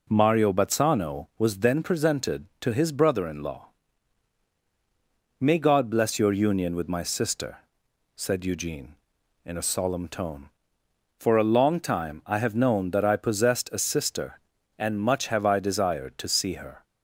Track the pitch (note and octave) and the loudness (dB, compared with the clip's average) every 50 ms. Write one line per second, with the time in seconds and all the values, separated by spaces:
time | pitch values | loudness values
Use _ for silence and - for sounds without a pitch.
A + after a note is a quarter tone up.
0 | _ _ G#2+ G#2+ G#2+ A2 A2+ A2+ G#2+ G2+ F#2+ G2+ G2 - - - C#3 D#3 D#3 G#2+ | _ _ 4 4 6 6 6 4 4 4 4 2 0 0 2 2 2 2 2 0
1 | E2+ D2+ C#2+ C#2+ D2 _ _ _ A2 A2+ G2 F#2+ G2+ A#2+ C3 D#3+ E3 - F#3 D#3 | -2 -4 -6 -10 -12 _ _ _ 0 0 0 2 2 2 2 2 -2 -2 -2 0
2 | D3 D#3+ D3+ C3+ - - D2 C#2+ D2 _ _ _ - C3 G#2+ B2 E3 E3 C#3+ B2+ | 2 0 0 0 -2 -4 -4 -6 -8 _ _ _ -4 -2 0 0 -2 -2 0 2
3 | D#3+ D#3 C3+ G#2+ F2+ D#2+ D2+ D2 D2 C#2+ C2+ - - _ _ _ _ _ _ _ | 2 2 2 0 -4 -4 -8 -6 -8 -8 -8 -10 -16 _ _ _ _ _ _ _
4 | _ _ _ _ _ _ _ _ _ _ _ _ _ _ _ _ _ _ _ _ | _ _ _ _ _ _ _ _ _ _ _ _ _ _ _ _ _ _ _ _
5 | _ _ _ _ _ _ _ _ C3 C#3 E3+ E3+ C#3 D3+ C#3+ C#3 B2+ G#2+ A2 A2+ | _ _ _ _ _ _ _ _ 2 2 2 4 4 4 4 4 2 0 0 0
6 | A2+ - - - G#2+ G2+ G2+ G2 G#2 G#2+ G2+ F#2+ F2+ F2 F2 F2 E2+ E2+ F2+ F2 | 0 0 0 2 2 2 4 2 2 2 2 0 0 -2 -2 -4 -4 -4 -4 -6
7 | E2+ - - - A#2 - - - - A#1 - - _ _ _ _ _ _ _ _ | -4 -6 -4 -4 -4 -4 -4 -6 -8 -10 -12 -16 _ _ _ _ _ _ _ _
8 | _ _ _ - - - G2 F2+ F2+ F#2 F2+ D#2+ E2+ E2+ D#2+ C#2+ C2 C#2+ D2+ _ | _ _ _ -10 -4 -4 -4 -2 -2 -4 -4 -4 -4 -8 -8 -10 -14 -16 -20 _
9 | _ _ _ _ _ _ _ _ _ - E2+ E2+ E2 - - - F#2 F#2 F2+ F2+ | _ _ _ _ _ _ _ _ _ -10 -8 -6 -4 -4 -2 -2 -2 -2 -2 -4
10 | F2 E2 - - F#2+ E2 D2+ C#2+ C#2 C#2+ _ _ _ _ _ _ _ _ _ _ | -6 -8 -8 -8 -8 -8 -8 -12 -16 -20 _ _ _ _ _ _ _ _ _ _
11 | _ _ _ _ - A#2 A2+ A2 G#2+ A2 A2+ A#2+ C3 D3 E3+ E3+ - - A#2 F2 | _ _ _ _ 2 4 4 4 4 4 4 4 4 4 2 -2 -2 -2 -2 -2
12 | E2 D#2 D2 D#2 _ - G#2 G#2 A#2+ A#2 G2+ A#2 C3 B2+ A2 G2 F#2 F2+ F2 G2+ | -4 -6 -10 -12 _ -4 -2 0 0 0 0 2 2 2 2 2 0 0 0 2
13 | G2 G#2 G#2 G2+ - A#2+ A2 G2 A2+ A#2+ B2 - - - - G2+ - - - D3+ | 2 2 0 2 0 -4 0 2 2 2 2 0 -4 -6 -6 -4 -4 -2 -2 -2
14 | - - _ F2 C#2+ C2 - _ _ _ _ _ _ _ _ - G#2+ A2 G#2+ G2+ | -2 -2 _ -6 -8 -8 -12 _ _ _ _ _ _ _ _ -4 -4 -2 -2 0
15 | G#2 A#2+ C3+ C3+ - - A2+ G#2+ G#2 G#2 G2+ G2+ F#2 G2+ F#2+ G2+ G2 F2+ E2+ C#2+ | 2 0 0 0 -2 -2 -2 0 2 2 2 2 0 -2 0 0 0 0 0 -2
16 | C2 C2 _ - - - - - - F#2+ D#2+ C#2+ C#2 C2+ - - _ _ _ _ | -6 -10 _ -12 -6 -4 -2 -2 -2 -4 -6 -8 -12 -16 -18 -20 _ _ _ _